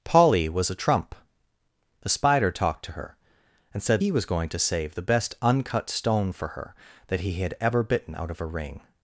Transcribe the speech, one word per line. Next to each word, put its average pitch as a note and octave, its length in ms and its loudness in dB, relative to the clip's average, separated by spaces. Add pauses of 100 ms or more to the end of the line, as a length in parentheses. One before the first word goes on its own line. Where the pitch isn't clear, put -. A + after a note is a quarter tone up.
Polly A#2+ 460 6
was F2+ 200 -2
a F#2 60 -4
trump. - 400 -2 (840)
The - 80 -8
Spider C#3 420 2
talked E2 340 -2
to D#2+ 80 -12
her - 240 -12 (560)
and G#2 100 -6
said A2 180 2
he G3+ 120 2
was C#3 140 0
going E2 240 -2
to E2+ 100 -6
save D#2+ 360 -2
the - 80 -6
best A#2 380 0
uncut B2 480 0
stone G#2 440 0
for - 160 -6
her - 260 -12 (340)
that F2+ 120 0
he F#2 140 -4
had F2+ 260 -2
ever A#2 220 2
bitten F#2+ 340 -2
out E2 140 -6
of E2 100 -8
a E2+ 40 -4
ring. D#2 360 -8 (240)